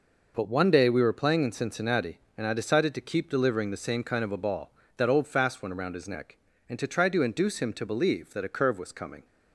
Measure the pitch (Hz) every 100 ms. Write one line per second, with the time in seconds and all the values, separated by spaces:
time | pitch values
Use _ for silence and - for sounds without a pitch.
0 | _ _ _ - 104 123 190 156 123 120
1 | 120 - 143 165 127 - 113 - 113 120
2 | 85 78 _ - 110 113 - 156 156 131
3 | - 165 156 139 127 110 104 98 - 120
4 | 117 120 107 98 104 90 - _ _ -
5 | 120 143 139 139 131 - 101 92 92 90
6 | 90 85 - _ _ _ _ 120 139 -
7 | 180 180 123 110 208 - 120 - 101 110
8 | 180 95 - 107 95 - 135 98 87 -
9 | 85 71 _ _ _